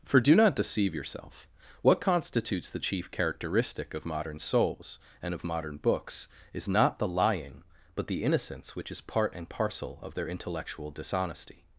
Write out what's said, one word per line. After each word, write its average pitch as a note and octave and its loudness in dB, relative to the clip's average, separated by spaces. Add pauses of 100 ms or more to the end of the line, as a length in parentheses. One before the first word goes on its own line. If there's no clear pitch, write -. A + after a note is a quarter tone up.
For, - 6
do C3+ 8
not G#3 6
deceive G2 0
yourself: - -10 (340)
what E3+ 6
constitutes D3+ 0
the F2 -4
chief F2+ -4
characteristic F2 -2
of D#2 -8
modern D#2 -4
souls - 0 (240)
and F2+ -4
of E2 -6
modern D#2+ -4
books - 0 (240)
is F2+ -4
not G#2+ 4
the G#2 0
lying, F2 0 (320)
but F#2 -4
the F2 -2
innocence C3+ -2
which F2 -6
is F#2 -4
part - -2
and F2 -8
parcel C#2+ -4
of F#2+ -10
their E2+ -2
intellectual D#2+ -6
dishonesty. - -4 (140)